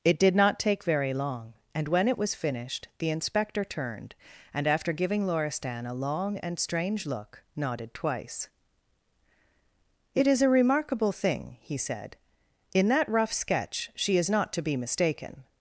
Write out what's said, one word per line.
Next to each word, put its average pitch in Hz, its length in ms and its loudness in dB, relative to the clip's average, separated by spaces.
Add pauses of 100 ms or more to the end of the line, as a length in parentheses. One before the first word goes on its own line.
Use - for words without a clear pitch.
It 165 160 4
did 185 160 6
not 202 240 4
take 208 240 0
very 139 300 0
long 131 400 -4 (220)
and, 151 140 -2
when 180 200 4
it 262 80 0
was - 180 -2
finished, 127 520 -4 (120)
the 160 100 -2
inspector 208 540 -2
turned, 120 520 -6 (380)
and 143 140 -2
after 156 240 2
giving 185 360 0
Loristan 147 580 -2
a 120 80 -6
long 156 460 -4
and 175 200 -6
strange 185 460 -2
look, 117 380 -8 (140)
nodded 120 380 -4
twice. - 540 -6 (1700)
"It 262 120 4
is 262 160 6
a 269 60 6
remarkable 247 640 4
thing," 131 480 -2
he 143 180 -6
said. 107 360 -8 (600)
"In 190 140 6
that 285 200 2
rough 220 240 2
sketch - 640 -4
she 190 240 2
is 170 100 0
not 208 240 0
to 165 100 -2
be 143 140 0
mistaken." 139 680 -2 (160)